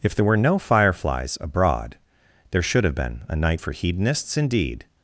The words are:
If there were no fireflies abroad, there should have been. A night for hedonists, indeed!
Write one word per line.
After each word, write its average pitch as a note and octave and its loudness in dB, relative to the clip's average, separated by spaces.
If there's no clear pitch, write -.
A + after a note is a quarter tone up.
If G#2+ 0
there G#2+ 2
were G#2+ 4
no C#3+ 2
fireflies F2 0
abroad, C#2+ 0
there F2+ 0
should B2 2
have D2+ 0
been. A#1+ -6
A D#2+ -4
night D#2+ 0
for - -8
hedonists, G2 -2
indeed! G#2+ -2